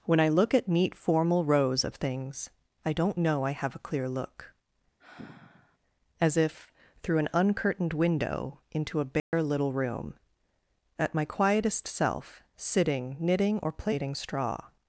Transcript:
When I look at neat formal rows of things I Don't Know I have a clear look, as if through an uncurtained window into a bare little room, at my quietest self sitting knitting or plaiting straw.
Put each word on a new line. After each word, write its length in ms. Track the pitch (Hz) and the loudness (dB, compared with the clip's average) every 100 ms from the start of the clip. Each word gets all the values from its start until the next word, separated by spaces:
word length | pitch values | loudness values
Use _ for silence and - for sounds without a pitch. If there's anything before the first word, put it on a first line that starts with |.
When 140 | - 165 | 4 4
I 100 | 156 | 6
look 240 | 156 220 | 4 4
at 120 | 254 - | 2 4
neat 280 | 170 185 | 2 2
formal 500 | - - 160 165 175 | -2 0 2 4 2
rows 380 | 151 147 135 131 | 4 2 4 0
of 120 | - | -2
things 540 | - 139 131 131 - - _ _ _ | -4 -4 -4 -8 -10 -14 _ _ _
I 80 | 156 | -4
Don't 260 | 156 170 - | 0 0 2
Know 280 | 165 147 | 0 0
I 60 | 135 | -2
have 240 | 139 135 | -2 -6
a 100 | - | -6
clear 240 | - 143 131 | -6 -4 -2
look, 420 | 127 - - - _ _ _ _ _ - - - - - - _ _ _ _ _ _ | -4 -6 -12 -20 _ _ _ _ _ -20 -18 -18 -18 -20 -20 _ _ _ _ _ _
as 160 | 165 160 | 2 2
if 340 | 160 - - _ - _ | 0 -2 -20 _ -20 _
through 160 | - 160 | -2 0
an 100 | 151 | 2
uncurtained 580 | 170 196 202 202 - 170 | 2 2 2 -2 0 -2
window 680 | 151 170 156 131 - - - _ | 2 2 2 0 -4 -6 -10 _
into 280 | 156 151 156 | -6 -2 -2
a 100 | 135 | -2
bare 320 | 151 _ 165 | -4 _ -2
little 320 | 151 143 139 | 0 0 0
room, 400 | 131 127 113 - - _ _ _ _ _ _ _ - | 0 -4 -4 -10 -14 _ _ _ _ _ _ _ -4
at 160 | 156 | -2
my 120 | 156 151 | -2 -4
quietest 600 | - 196 208 214 - - | 0 2 2 0 -4 -10
self 560 | - 143 - - - _ - | -2 0 0 -8 -20 _ -16
sitting 600 | - 196 165 139 127 139 | -2 0 2 0 -4 -4
knitting 400 | 170 185 202 214 | 0 2 2 0
or 100 | 156 | -4
plaiting 440 | - - 143 139 | -4 -4 -2 -4
straw. 540 | 143 - 139 123 - - _ | -8 -6 -4 -4 -6 -12 _